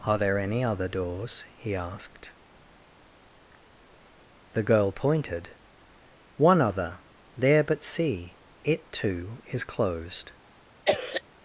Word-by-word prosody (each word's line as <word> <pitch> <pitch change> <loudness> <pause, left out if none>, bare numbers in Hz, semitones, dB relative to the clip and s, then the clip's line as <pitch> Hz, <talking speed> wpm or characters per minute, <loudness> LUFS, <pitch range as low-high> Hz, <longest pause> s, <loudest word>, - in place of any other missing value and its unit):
"Are 105 0 +3
there 100 -1 +2
any 105 +6 -1
other 105 -6 0
doors?" 95 +4 -5
he 105 -4 -5
asked. 90 -2 -9 2.2
The 110 - 0
girl 105 -2 +5
pointed. 135 - -1 0.9
"One - - +8
other, - - 0 0.4
there 145 +5 +6
but 150 0 -1
see, 100 - -1 0.3
it, 155 +2 -1
too, 100 +3 -4
is 125 - -3
closed." 90 -6 -4
105 Hz, 100 wpm, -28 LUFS, 95-125 Hz, 2.2 s, One